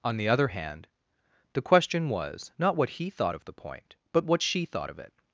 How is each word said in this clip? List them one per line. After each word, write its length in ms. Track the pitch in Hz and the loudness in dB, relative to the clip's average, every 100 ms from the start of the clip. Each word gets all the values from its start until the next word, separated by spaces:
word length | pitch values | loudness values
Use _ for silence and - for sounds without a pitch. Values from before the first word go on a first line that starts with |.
On 140 | 120 113 | -2 0
the 100 | 107 | 2
other 220 | 127 139 | 4 2
hand, 380 | 92 78 78 - _ _ _ _ _ _ | -2 -8 -10 -16 _ _ _ _ _ _
the 80 | - | -6
question 480 | - 180 - 170 156 | 4 4 4 -4 -2
was, 420 | 98 73 - - - | -2 -4 -8 -16 -2
not 180 | 185 151 | 0 2
what 140 | 127 | -2
he 200 | - 175 | -2 -10
thought 260 | - 90 | -2 -2
of 120 | 82 | -2
the 80 | - | -12
point, 420 | - 76 65 _ - _ | -14 -14 -14 _ -20 _
but 120 | 165 | 0
what 160 | 160 165 | 4 2
she 240 | - 185 | 2 -2
thought 260 | 165 - 71 | -2 -4 -6
of 100 | - | -8
it. 140 | - _ _ | -16 _ _